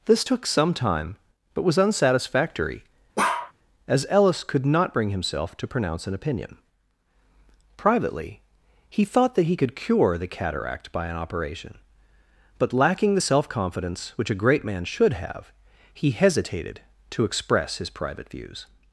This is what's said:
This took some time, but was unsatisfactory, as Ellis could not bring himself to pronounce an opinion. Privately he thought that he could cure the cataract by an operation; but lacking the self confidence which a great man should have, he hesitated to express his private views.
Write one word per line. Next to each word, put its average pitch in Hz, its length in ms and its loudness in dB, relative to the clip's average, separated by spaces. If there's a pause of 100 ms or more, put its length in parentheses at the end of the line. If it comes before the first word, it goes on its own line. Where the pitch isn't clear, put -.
This 220 200 4
took - 240 -2
some 160 260 2
time, 87 440 -2 (360)
but - 100 -4
was 165 140 2
unsatisfactory, 131 1080 2 (1000)
as 135 220 0
Ellis 190 340 4
could 131 220 -2
not 160 300 2
bring 107 160 0
himself 87 480 -4
to 123 80 -6
pronounce 87 400 -4
an 95 80 -4
opinion. - 440 -6 (1160)
Privately 127 640 0 (500)
he 208 140 2
thought 247 300 2
that 180 80 4
he 170 140 2
could 135 200 0
cure 135 420 2
the 87 120 -6
cataract 67 640 -6
by 85 160 -4
an 85 80 -6
operation; 82 640 -6 (800)
but 123 140 2
lacking 185 440 4
the 180 40 4
self 147 300 2
confidence 90 680 -4
which 117 140 -2
a 98 120 -2
great 131 240 2
man 92 180 -4
should 202 300 0
have, - 360 -10 (440)
he 147 160 0
hesitated 110 720 0 (260)
to - 160 0
express - 540 -2
his 87 100 -8
private - 400 -8
views. - 380 -14 (260)